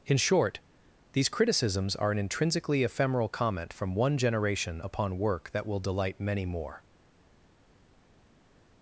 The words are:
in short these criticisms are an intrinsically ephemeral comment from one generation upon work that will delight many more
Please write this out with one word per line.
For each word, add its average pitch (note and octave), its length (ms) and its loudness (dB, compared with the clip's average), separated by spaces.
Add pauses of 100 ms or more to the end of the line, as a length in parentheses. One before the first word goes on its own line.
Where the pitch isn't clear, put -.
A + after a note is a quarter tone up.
in C#3 120 4
short C3 420 2 (540)
these C3+ 160 2
criticisms G2 640 0
are G#2 160 0
an G#2 60 0
intrinsically D3 680 0
ephemeral B2+ 460 0
comment G2 440 -2
from F#2 220 -2
one C3+ 220 2
generation G#2 640 0
upon F#2+ 380 -2
work G2 320 0
that G#2 160 -4
will G2+ 140 -2
delight F#2+ 400 -2
many G2+ 240 -2
more E2 380 -6 (2000)